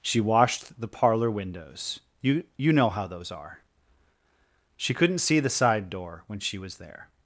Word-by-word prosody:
She 115 Hz, -, +1 dB
washed 115 Hz, +2 st, +2 dB
the 115 Hz, -, -6 dB
parlor 115 Hz, +1 st, +2 dB
windows. 95 Hz, -6 st, -8 dB, 0.2 s
You 140 Hz, +6 st, +1 dB
You 155 Hz, +4 st, +3 dB
know 135 Hz, -7 st, +5 dB
how 105 Hz, -1 st, -5 dB
those 90 Hz, -1 st, -12 dB
are. -, -, -15 dB, 1.1 s
She 130 Hz, -, -2 dB
couldn't 175 Hz, +5 st, +3 dB
see 155 Hz, -2 st, +4 dB
the 135 Hz, -2 st, 0 dB
side 110 Hz, -7 st, +2 dB
door 90 Hz, -3 st, -11 dB
when 105 Hz, -1 st, -11 dB
she 100 Hz, 0 st, -4 dB
was 95 Hz, -1 st, -12 dB
there. -, -, -19 dB
110 Hz, 175 wpm, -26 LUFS, 95-130 Hz, 1.1 s, know